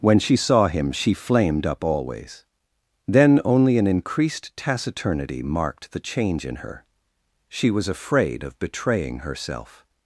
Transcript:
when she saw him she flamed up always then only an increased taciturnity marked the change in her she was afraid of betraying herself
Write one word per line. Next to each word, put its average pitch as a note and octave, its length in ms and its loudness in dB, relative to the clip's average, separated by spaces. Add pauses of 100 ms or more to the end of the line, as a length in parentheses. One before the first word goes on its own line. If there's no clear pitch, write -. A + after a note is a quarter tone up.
when G#2+ 160 6
she C3 180 4
saw A#2 300 4
him D#2 260 -2
she G2 220 -2
flamed E2 540 0
up D2+ 160 -4
always C2 600 -6 (640)
then C#3+ 380 8
only B2+ 320 4
an G#2 80 2
increased G2 720 -2
taciturnity D2 840 -4
marked D#2 480 -4
the - 80 -8
change F#2+ 440 -4
in B1+ 140 -8
her - 260 -14 (640)
she - 220 0
was G2+ 180 0
afraid F#2+ 560 -2
of C#2 140 -12
betraying D#2+ 600 -4
herself C2+ 680 -12 (200)